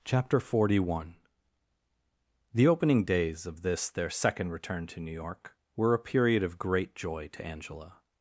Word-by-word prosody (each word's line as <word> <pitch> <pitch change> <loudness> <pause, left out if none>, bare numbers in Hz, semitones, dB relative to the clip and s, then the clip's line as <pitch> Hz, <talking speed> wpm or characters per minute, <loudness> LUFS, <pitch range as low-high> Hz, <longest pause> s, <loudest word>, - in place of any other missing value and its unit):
CHAPTER 130 +1 +2
forty 105 -6 +2
one 85 0 -5 1.4
The 120 +4 +6
opening 155 - +5
days 85 -3 -1
of 85 -1 -11
this 90 -2 0
their - - -4
second 90 -2 0
return 85 +1 -7
to 85 - -13
New 80 -1 -9
York 85 +3 -11 0.2
were 115 +1 +3
a 115 0 0
period 120 -5 +3
of 85 -2 -4
great 95 0 -2
joy 80 -2 -7
to - - -13
Angela. 80 -2 -13
90 Hz, 160 wpm, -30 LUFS, 85-115 Hz, 1.4 s, The